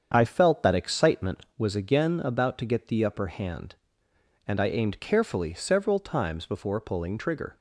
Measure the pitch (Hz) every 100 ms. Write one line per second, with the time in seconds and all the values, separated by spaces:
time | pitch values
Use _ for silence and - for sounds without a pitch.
0 | _ 120 120 - 175 151 98 90 - -
1 | 160 - 92 - - - 110 101 95 139
2 | 160 170 127 120 127 - 117 117 - 113
3 | 107 - 95 - 95 82 - - _ _
4 | _ _ _ _ - - 202 117 110 -
5 | - 214 226 95 82 85 - 190 202 202
6 | - 151 90 82 - 101 104 101 - 92
7 | 85 107 - 156 - _